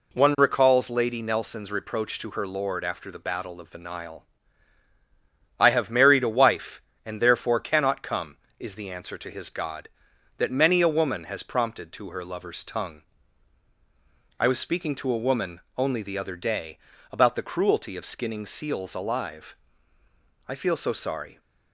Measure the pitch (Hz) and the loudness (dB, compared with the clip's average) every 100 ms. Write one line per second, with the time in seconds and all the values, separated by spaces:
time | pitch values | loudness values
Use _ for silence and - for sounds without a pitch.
0 | _ 123 143 143 139 - 131 127 123 120 | _ 4 6 6 4 6 8 6 4 0
1 | 120 117 113 113 110 113 101 101 - 113 | 0 -2 0 0 -2 -8 -4 -6 -2 -4
2 | 110 - 110 107 98 95 98 90 87 87 | -2 -6 -6 -4 -4 -2 -2 -2 -4 -6
3 | 101 82 90 90 92 87 85 85 87 87 | -10 -8 -4 -4 -6 -10 -14 -14 -10 -8
4 | 85 78 _ _ _ _ _ _ _ _ | -8 -12 _ _ _ _ _ _ _ _
5 | _ _ _ _ _ _ 120 120 104 117 | _ _ _ _ _ _ 4 4 0 6
6 | 139 139 123 110 127 92 - - _ _ | 6 6 2 6 6 6 -8 -18 _ _
7 | 113 107 120 120 123 117 - 156 135 - | -10 2 4 4 2 0 2 0 0 -2
8 | - 107 80 71 _ _ 120 98 98 90 | -4 -6 -6 -14 _ _ -12 -8 -8 -8
9 | - 95 95 92 87 - 82 78 - _ | -10 -12 -10 -10 -10 -6 -6 -8 -14 _
10 | _ _ _ _ 123 127 160 180 170 151 | _ _ _ _ -2 2 4 4 2 2
11 | 156 95 82 98 - 127 117 107 85 - | 0 -2 -6 -8 -2 0 0 -4 -12 -10
12 | 101 90 90 90 87 - - 113 92 78 | -8 -8 -8 -8 -8 -12 -6 -6 -6 -10
13 | _ _ _ _ _ _ _ _ _ _ | _ _ _ _ _ _ _ _ _ _
14 | _ _ _ _ 120 127 - 175 156 135 | _ _ _ _ 0 0 -2 -4 -2 -2
15 | 135 117 120 127 92 85 _ - 139 123 | -2 0 2 0 -2 -8 _ -2 0 0
16 | 101 98 95 90 117 104 80 78 _ - | -4 -6 -6 -4 -2 -2 -6 -16 _ -20
17 | - 107 123 - - - 202 143 - 90 | -14 4 4 4 -4 0 2 2 0 -8
18 | - - 113 107 101 - 151 113 92 95 | -8 -6 -4 -4 -8 -6 -4 -4 -4 -4
19 | 104 123 92 78 - - _ _ _ _ | -2 -2 -4 -10 -18 -20 _ _ _ _
20 | _ _ _ _ - 139 180 165 131 113 | _ _ _ _ -12 -4 0 0 -2 -2
21 | 98 78 76 - _ _ _ | -4 -4 -8 -16 _ _ _